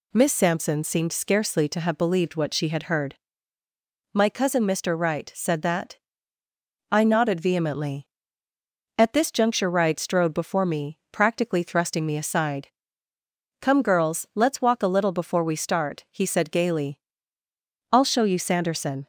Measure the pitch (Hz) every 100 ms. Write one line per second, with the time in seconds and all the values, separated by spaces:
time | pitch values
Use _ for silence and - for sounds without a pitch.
0 | _ 214 285 - 180 165 - 151 156 170
1 | 165 - - 196 214 - 147 175 170 151
2 | 170 185 165 160 147 - 156 160 - 160
3 | 139 - _ _ _ _ _ _ _ _
4 | _ 202 208 - 269 254 202 190 - 165
5 | 170 151 - - - 165 170 175 - -
6 | _ _ _ _ _ _ _ _ _ 208
7 | 220 220 233 175 185 180 160 139 147 139
8 | - _ _ _ _ _ _ _ _ -
9 | 226 285 320 - 226 - 185 175 165 156
10 | - 180 170 160 160 190 185 156 143 -
11 | _ - 214 - 233 175 175 175 170 170
12 | 156 151 151 170 156 139 - _ _ _
13 | _ _ _ _ _ _ - 277 220 180
14 | 160 165 - 208 247 - 247 240 190 190
15 | 202 175 170 175 165 156 - 175 147 -
16 | _ - 190 185 156 175 175 160 139 143
17 | _ _ _ _ _ _ _ _ _ 240
18 | 277 247 220 180 - 175 170 160 147 135